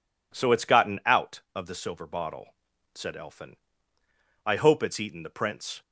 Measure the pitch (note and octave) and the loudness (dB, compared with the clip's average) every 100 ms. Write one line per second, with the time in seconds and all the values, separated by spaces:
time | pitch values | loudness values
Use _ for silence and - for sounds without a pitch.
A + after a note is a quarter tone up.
0 | _ _ _ - C3 A#2 - B2 G#2 G2+ | _ _ _ -2 2 2 6 4 4 -2
1 | A#2 A#2+ - - _ G2 F2 F2+ F2 E2+ | 2 2 2 -16 _ -10 -10 -10 -10 -10
2 | D#2+ F2 D#2+ C2+ G1+ _ _ _ _ - | -8 -6 -6 -8 -16 _ _ _ _ -10
3 | F2 D#2 D#2 - C#2 - _ _ _ _ | -10 -10 -16 -16 -20 -20 _ _ _ _
4 | _ _ _ _ G#2+ G2+ D3+ D3+ G#2 - | _ _ _ _ -4 4 4 4 -2 -6
5 | G#2 E2+ E2 - G#2+ F2 - - _ | -10 -10 -14 -6 -6 -4 -14 -14 _